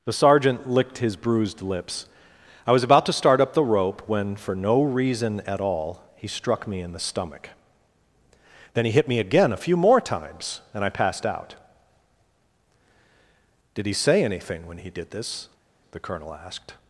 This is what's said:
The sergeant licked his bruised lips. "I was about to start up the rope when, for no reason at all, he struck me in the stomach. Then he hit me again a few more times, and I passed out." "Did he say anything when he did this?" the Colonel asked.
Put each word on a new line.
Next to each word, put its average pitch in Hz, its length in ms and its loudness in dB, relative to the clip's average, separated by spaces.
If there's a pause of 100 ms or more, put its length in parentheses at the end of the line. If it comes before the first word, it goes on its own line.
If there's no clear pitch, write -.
The 113 80 -2
sergeant 143 540 4
licked 127 300 0
his 113 180 -2
bruised 110 460 0
lips. 95 460 -6 (580)
"I 117 60 2
was 123 120 6
about 139 220 6
to 170 80 -2
start 135 260 4
up 135 140 2
the 160 100 2
rope 98 460 0
when, 101 260 -2
for 101 200 -6
no 104 260 2
reason 123 640 -2
at 98 140 -4
all, 87 400 -4 (160)
he 107 120 -12
struck - 380 -4
me 98 140 -6
in 87 140 -10
the 85 60 -12
stomach. 78 500 -8 (1200)
Then 117 120 0
he 113 60 0
hit 143 180 2
me 120 100 2
again 131 320 2
a 95 60 -4
few 175 200 0
more 208 240 6
times, - 600 -8 (120)
and 101 120 -4
I 98 60 0
passed 98 360 -2
out." - 300 -6 (2250)
"Did 101 120 -6
he 101 80 -2
say 165 300 2
anything 85 440 -6
when 85 100 -14
he 90 120 -14
did 87 200 -10
this?" - 380 -10 (440)
the 87 80 -12
Colonel 80 340 -10
asked. - 420 -16 (140)